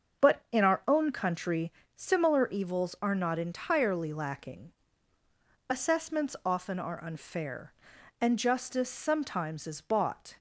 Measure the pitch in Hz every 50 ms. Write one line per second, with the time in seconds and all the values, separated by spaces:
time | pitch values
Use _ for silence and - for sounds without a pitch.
0 | _ _ _ _ - 285 302 - _ _ - 226 202 190 190 - - - 285 311
1 | 311 302 254 - - 180 170 - - 180 170 160 165 170 _ - _ _ _ -
2 | - - 381 349 330 320 302 277 254 - - 202 196 175 180 180 180 175 - _
3 | - 196 196 190 180 165 165 165 170 170 170 - - - 330 311 262 208 185 170
4 | 165 156 151 156 151 139 139 - - 131 - 87 113 165 _ _ _ _ _ _
5 | _ _ _ _ _ _ _ _ _ _ _ _ _ - 262 262 - - 320 330
6 | - - 311 311 294 262 - - _ 185 185 180 - - 190 180 - 170 170 -
7 | 160 165 165 147 - - - 175 156 139 123 - - - _ _ _ - - -
8 | - - _ _ 233 240 240 214 - 240 254 254 - - - 254 254 - - -
9 | - 302 311 311 277 - - 185 160 156 160 151 - 160 151 - _ _ 220 214
10 | 180 120 - - _ - - _